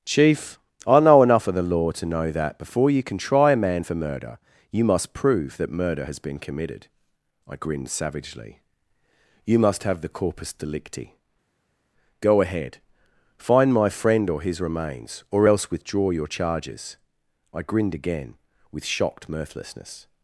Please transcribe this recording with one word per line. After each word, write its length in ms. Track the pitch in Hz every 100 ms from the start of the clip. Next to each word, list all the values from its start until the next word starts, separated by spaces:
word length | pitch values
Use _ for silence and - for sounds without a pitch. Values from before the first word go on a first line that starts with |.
"Chief, 540 | - - 151 151 - - _ _ -
I 120 | 143
know 220 | 156 147
enough 260 | 123 117 -
of 80 |
the 60 | 90
law 300 | 87 85 82
to 140 | -
know 260 | 85 82 80
that, 260 | 78 76 -
before 320 | - 120 139
you 140 | 139
can 140 | - 98
try 340 | - 139 147
a 120 | 131
man 200 | 98 87
for 140 | 80
murder, 440 | 82 78 67 60 - _ _ _
you 140 | 107
must 280 | 113 87 -
prove 440 | - 139 110 69 -
that 120 | 85
murder 360 | 85 87 76
has 160 | 69 71
been 200 | 73 71
committed." 500 | - 71 80 - - _ _ _ _ _ -
I 100 | 71
grinned 320 | 78 73 65
savagely. 720 | - 78 73 - 62 55 - _ _ _ _ _ _ _ _
"You 140 | - 113
must 260 | 107 95
have 180 | 104 87
the 60 | 80
corpus 440 | - 90 - -
delicti. 600 | - 76 76 - - 58 _ _ _ _ _ _ _ _ _ _ _
Go 220 | 107 104
ahead! 360 | 87 87 65 - _ _ _ _ _ _
Find 360 | - 123 135
my 160 | 120 104
friend 400 | - 113 110 98
or 120 | 76
his 200 | 90 85
remains, 600 | 85 82 80 64 57 - _
or 160 | 101 107
else 240 | 104 -
withdraw 400 | 85 - 101 98
your 180 | 82 73
charges." 680 | - 85 82 71 57 - - _ _ _ _ _
I 80 | 82
grinned 320 | 85 110 104
again, 420 | 82 87 82 62 55 _ _ _
with 120 | 76
shocked 460 | - - 87 - -
mirthlessness. 800 | 78 76 - 50 - - - _ _